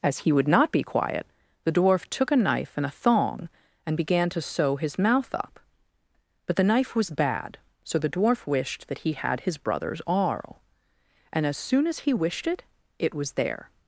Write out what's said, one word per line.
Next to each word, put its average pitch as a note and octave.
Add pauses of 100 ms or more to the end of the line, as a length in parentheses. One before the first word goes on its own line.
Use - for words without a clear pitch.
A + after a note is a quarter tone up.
As D#3
he -
would C#3+
not G#3+
be D3
quiet, - (360)
the E3
dwarf F3+
took -
a D4
knife C#3
and C#3+
a C#3
thong, C#3+ (360)
and D#3+
began F3
to E3+
sew C#3+
his D3
mouth A#3
up; - (880)
but E3+
the F#3+
knife A3+
was A3
bad, C3+ (260)
so -
the D3+
dwarf A3
wished C3+
that -
he D#3
had C3
his D#3+
brother's F#2+
awl, F3 (680)
and D#3
as C#3+
soon C#4
as E4+
he C#4
wished F3
it, E4+ (360)
it -
was C#3+
there. A#1 (160)